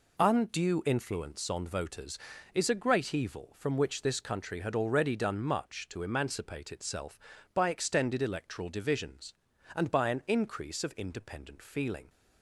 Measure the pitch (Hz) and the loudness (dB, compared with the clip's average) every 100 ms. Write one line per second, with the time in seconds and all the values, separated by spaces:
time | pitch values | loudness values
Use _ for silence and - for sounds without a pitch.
0 | _ - 185 240 220 165 180 175 143 123 | _ 4 6 6 4 2 2 2 4 2
1 | - 92 73 73 - 87 87 95 85 - | 2 -4 -4 -6 -2 -2 0 -2 -2 -6
2 | 69 - - - - 180 185 208 240 226 | -10 -12 -14 -16 -2 0 2 2 4 2
3 | 131 151 107 - - - 143 135 143 - | 2 0 -2 -4 -14 -6 -2 2 2 2
4 | 135 127 - 104 - 87 104 113 110 139 | -2 -2 -2 -4 -4 -6 -2 0 2 4
5 | 151 110 107 98 131 113 - - - 85 | 2 2 0 0 0 -2 -4 -12 -8 -6
6 | 87 123 139 - - 80 76 - - 87 | -2 0 -2 -4 -8 -10 -10 -10 -8 -6
7 | 73 - - - - - 180 - - 160 | -8 -14 -20 -20 -2 2 2 2 2 2
8 | 127 127 131 90 - - 87 98 107 139 | 2 2 0 -2 -6 -6 -4 -2 0 0
9 | 87 67 - _ _ _ - - 165 143 | -2 -12 -18 _ _ _ -10 -2 2 4
10 | 120 127 - 233 220 - 73 - 160 - | 4 0 2 2 2 -4 -8 -6 -6 -4
11 | 95 87 - 73 69 71 - 143 135 80 | -6 -6 -10 -12 -12 -18 -8 -4 -2 -4
12 | 60 _ _ _ | -10 _ _ _